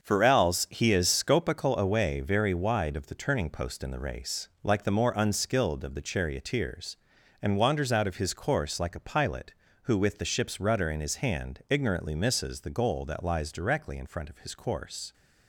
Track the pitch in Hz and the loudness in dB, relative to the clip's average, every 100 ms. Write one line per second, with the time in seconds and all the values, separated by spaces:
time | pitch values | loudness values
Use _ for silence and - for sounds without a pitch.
0 | - 101 117 135 87 90 - - 117 95 | 2 6 8 8 6 4 -4 2 4 6
1 | 90 - - 151 165 156 139 123 98 110 | 4 2 4 2 4 -2 0 0 2 2
2 | 87 69 69 101 107 87 101 117 78 73 | 0 -2 0 2 2 0 0 0 0 -4
3 | - - - 135 78 - 65 - 69 64 | -8 -8 -2 -2 -2 -4 -6 -6 -8 -6
4 | 67 60 60 - - _ - 104 - 101 | -8 -8 -8 -8 -10 _ 0 0 2 2
5 | 120 104 107 101 - 131 104 69 69 71 | 2 2 0 0 0 0 0 -2 -6 -8
6 | - 101 82 67 - 120 71 - - - | -4 -2 -2 -4 -4 -4 -4 -6 -14 -16
7 | _ _ _ _ 104 98 120 151 131 113 | _ _ _ _ 0 4 2 2 2 2
8 | 104 - 95 - - 117 73 - 85 85 | 0 0 -4 -2 0 0 0 -4 -4 -6
9 | - 151 131 64 - _ _ _ - 104 | -4 0 0 -4 -12 _ _ _ 0 2
10 | 101 - - - 117 - 98 113 80 78 | 2 0 -4 -2 -2 -2 0 2 0 -2
11 | 73 - 135 76 64 - - 143 127 87 | -4 -2 -2 -2 -6 -12 -2 0 2 0
12 | - 76 113 - 69 64 76 73 117 71 | -2 0 0 0 -4 -8 -6 -2 -2 -2
13 | 69 - 87 82 76 - 92 151 - 69 | -6 -4 -2 -2 -2 -4 -2 -4 -4 -10
14 | 65 85 71 - - - - 80 - - | -8 -10 -10 -12 -14 -8 -4 -6 -6 -12
15 | - _ _ _ | -14 _ _ _